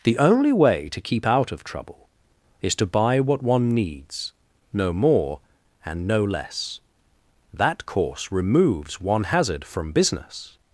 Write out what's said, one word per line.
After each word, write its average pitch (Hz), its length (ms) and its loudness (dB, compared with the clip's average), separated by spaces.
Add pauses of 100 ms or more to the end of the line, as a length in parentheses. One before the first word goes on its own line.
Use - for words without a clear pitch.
The 113 140 2
only 233 340 4
way 117 400 4
to - 80 -8
keep - 260 -4
out 123 260 2
of 80 120 -12
trouble - 440 -14 (540)
is 95 140 -2
to 110 100 0
buy 117 340 2
what 135 220 0
one 120 320 2
needs 80 580 -4 (400)
no 95 200 0
more 90 480 2 (440)
and 85 220 -6
no 107 180 2
less. - 560 -6 (720)
That 143 340 -2
course - 440 -4
removes 95 680 0
one 101 240 0
hazard 95 400 -2
from 78 280 -8
business. - 640 -4 (180)